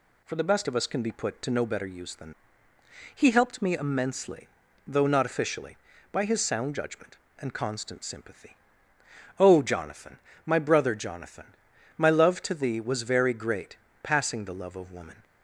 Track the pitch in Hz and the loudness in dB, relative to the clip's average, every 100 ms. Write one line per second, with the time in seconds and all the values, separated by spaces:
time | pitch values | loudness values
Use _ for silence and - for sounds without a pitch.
0 | _ _ _ 160 160 202 - 120 - 139 | _ _ _ -4 0 0 0 -2 -2 -4
1 | 113 - 110 - - 120 117 104 95 90 | -4 -4 -6 -6 -2 -2 0 -4 -6 -10
2 | 90 - 78 78 _ _ _ _ _ - | -14 -14 -18 -18 _ _ _ _ _ -20
3 | - - 285 233 240 - 190 175 143 135 | -20 2 4 4 2 -2 -4 -2 -2 -2
4 | 131 - - 82 - _ _ _ - 139 | -2 -6 -12 -14 -16 _ _ _ -2 2
5 | 143 143 120 - 113 - 69 - _ - | 4 2 0 -2 -4 -6 -12 -20 _ -20
6 | _ 185 208 226 - 110 135 147 78 - | _ -4 0 -2 0 -2 -4 -6 -10 -14
7 | - - _ - 135 - 117 107 - 90 | -20 -20 _ -12 -10 -4 -4 -4 -10 -12
8 | - - - - - _ _ _ _ _ | -12 -14 -18 -20 -20 _ _ _ _ _
9 | _ - - - 196 165 120 101 76 - | _ -20 -20 6 8 8 6 -4 -4 -14
10 | - 65 _ - - 160 147 156 139 107 | -20 -20 _ -16 -2 0 4 4 4 -4
11 | 104 87 76 - - _ _ _ _ - | -6 -10 -14 -18 -20 _ _ _ _ 2
12 | 160 160 165 180 - 165 131 113 110 131 | 4 6 6 4 -8 -2 -2 -2 -4 -4
13 | 117 127 127 117 110 101 - - _ _ | 0 2 2 0 -2 -4 -6 -20 _ _
14 | - 151 - 117 98 92 90 92 90 90 | -2 -2 -2 -8 -8 -8 -10 -10 -14 -14
15 | 82 - _ _ | -16 -20 _ _